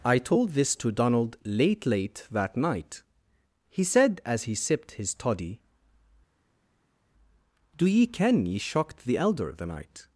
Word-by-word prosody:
I 125 +1 +5
told 170 - +1
this 140 0 +2
to 115 - -2
Donald 120 +1 +1
late 140 - +1
late 105 -4 -2
that 100 -3 -3
night; - - -3 0.7
He 190 - -2
said, 215 +1 +5
as 115 -1 -2
he 110 -3 -4
sipped 110 +9 -1
his 100 -4 -4
toddy, 100 -3 -5 2.2
"Do 175 - +3
ye 225 +6 +6
ken 230 - +2
ye 90 +3 -3
shocked 155 +4 -3
the 125 - +1
elder 205 +5 -1
the - - -11
night? 80 -3 -12
120 Hz, 150 wpm, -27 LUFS, -, 2.2 s, ye